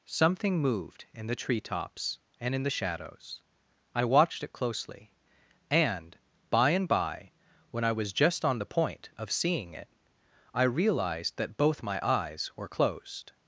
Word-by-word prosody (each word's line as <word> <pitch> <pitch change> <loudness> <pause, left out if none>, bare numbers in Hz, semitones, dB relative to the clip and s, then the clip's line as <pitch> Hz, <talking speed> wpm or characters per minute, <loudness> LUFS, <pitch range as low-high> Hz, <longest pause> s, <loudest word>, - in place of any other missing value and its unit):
Something 185 +4 +2
moved 130 - -2
in 110 0 -10
the 120 - -1
treetops 120 -2 -3 0.2
and 125 +2 -1
in 135 - -1
the 140 - 0
shadows. 90 -9 -5 0.5
I 120 0 +2
watched 150 +6 +5
it 150 - -8
closely; 115 -3 -5 0.6
and, 110 - +2 0.3
by 120 +5 +5
and 185 +2 +2
by, - - -1 0.4
when 115 0 -4
I 115 - +4
was 110 -3 -3
just 150 - +3
on 125 - +2
the 100 - -3
point 165 +8 -2
of 110 -1 -8
seeing 160 - 0
it, - - -12 0.6
I 130 - +3
realized 125 - +1
that 110 - -4
both 150 +1 +2
my - - -2
eyes - - 0
were - - -9
closed. - - -2
125 Hz, 155 wpm, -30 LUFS, 110-155 Hz, 0.6 s, watched